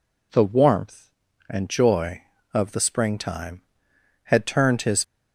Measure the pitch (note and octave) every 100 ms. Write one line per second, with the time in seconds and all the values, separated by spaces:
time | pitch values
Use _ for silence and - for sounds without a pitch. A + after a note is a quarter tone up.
0 | _ _ _ A#2 G2+ A#2+ C#3+ G2 - -
1 | _ _ _ _ - G2 G2 - B2 F#2
2 | E2+ F#2+ _ _ _ A2 G2 - - -
3 | A2 G#2 - E2+ E2+ F2 _ _ _ _
4 | _ _ - A#2 - - C3+ B2 A#2+ G2+
5 | - _ _